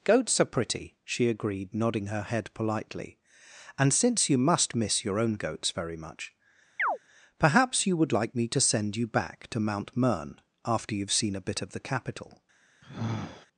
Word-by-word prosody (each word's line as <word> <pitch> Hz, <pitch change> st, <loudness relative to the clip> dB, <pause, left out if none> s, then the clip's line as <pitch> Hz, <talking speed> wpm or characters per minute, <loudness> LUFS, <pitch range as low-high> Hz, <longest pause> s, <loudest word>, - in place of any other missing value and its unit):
"Goats 220 Hz, +3 st, +5 dB
are -, -, +6 dB
pretty," -, -, -3 dB
she 120 Hz, -1 st, +1 dB
agreed, 100 Hz, -3 st, -5 dB
nodding 110 Hz, -2 st, -1 dB
her 105 Hz, 0 st, -4 dB
head 110 Hz, 0 st, -4 dB
politely. 110 Hz, -1 st, -5 dB, 0.6 s
"And 135 Hz, 0 st, +4 dB
since 240 Hz, -, +5 dB
you 140 Hz, -, +5 dB
must 135 Hz, +4 st, +4 dB
miss 110 Hz, -3 st, +1 dB
your 100 Hz, 0 st, -1 dB
own 115 Hz, -1 st, +1 dB
goats 105 Hz, -, -3 dB
very 85 Hz, 0 st, -6 dB
much, 80 Hz, 0 st, -12 dB, 1.1 s
perhaps 240 Hz, +6 st, +5 dB
you 180 Hz, -3 st, +2 dB
would 160 Hz, -, +2 dB
like 125 Hz, -, 0 dB
me 115 Hz, -1 st, 0 dB
to 140 Hz, +4 st, 0 dB
send 105 Hz, -4 st, +3 dB
you 120 Hz, 0 st, -2 dB
back -, -, -3 dB
to 120 Hz, -3 st, -4 dB
Mount 105 Hz, -1 st, -4 dB
Mern 110 Hz, -, 0 dB, 0.3 s
after -, -, -2 dB
you've 100 Hz, -1 st, -3 dB
seen 105 Hz, -3 st, +2 dB
a 95 Hz, -, -11 dB
bit -, -, -3 dB
of -, -, -9 dB
the -, -, -9 dB
capital?" -, -, -7 dB
115 Hz, 170 wpm, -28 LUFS, 105-135 Hz, 1.1 s, are